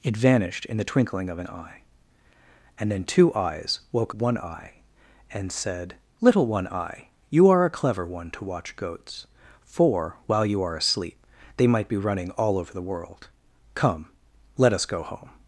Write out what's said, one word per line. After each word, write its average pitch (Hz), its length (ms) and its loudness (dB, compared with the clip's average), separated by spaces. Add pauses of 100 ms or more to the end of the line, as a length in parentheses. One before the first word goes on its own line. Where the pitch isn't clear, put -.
It 107 140 0
vanished 113 480 2
in 113 120 -6
the 107 60 -2
twinkling 98 460 -2
of 85 80 -8
an 87 80 -8
eye; - 360 -14 (960)
and 104 120 -2
then 98 120 -4
Two 175 320 4
Eyes 80 460 -4 (100)
woke 113 240 -2
One 117 240 -2
Eye, - 380 -12 (540)
and 98 220 -6
said, 90 440 -8 (260)
"Little 220 240 6
One 104 220 -2
Eye, - 400 -8 (200)
you 175 220 8
are 180 160 4
a 160 100 -4
clever 98 300 -2
one 85 240 -10
to - 160 -12
watch 87 300 -10
goats; - 500 -10 (340)
for, 95 560 0 (100)
while 107 200 2
you 101 160 0
are 82 160 -4
asleep, - 480 -4 (320)
they 127 80 6
might 113 240 2
be 107 80 -2
running 98 320 -2
all 107 260 0
over 87 160 -4
the 98 80 -8
world. 90 480 -10 (460)
Come, 82 340 0 (480)
let 127 160 6
us 95 140 -2
go 87 160 -6
home!" - 260 -12 (200)